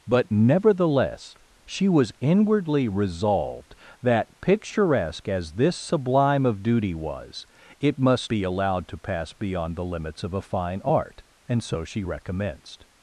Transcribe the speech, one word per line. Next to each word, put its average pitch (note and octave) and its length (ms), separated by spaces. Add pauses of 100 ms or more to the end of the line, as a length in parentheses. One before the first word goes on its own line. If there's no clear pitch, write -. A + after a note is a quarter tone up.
But B2 240
nevertheless D3 1040 (280)
she - 240
was D3+ 320
inwardly E3 720
resolved, F2 840 (260)
that A#2 400
picturesque D#3+ 880
as F2+ 240
this C3 220
'sublime C#3 720
of G2+ 180
duty' G#2+ 320
was, C#2+ 500 (340)
it C#3+ 180
must C3 340
be G#2+ 160
allowed F#2 460
to - 80
pass E2+ 360
beyond F2 440
the F2+ 80
limits D#2+ 380
of F2+ 100
a G2 80
fine F#2 420
art, - 400 (240)
and A#2+ 160
so - 220
she G#2 180
recommenced. F2+ 880 (160)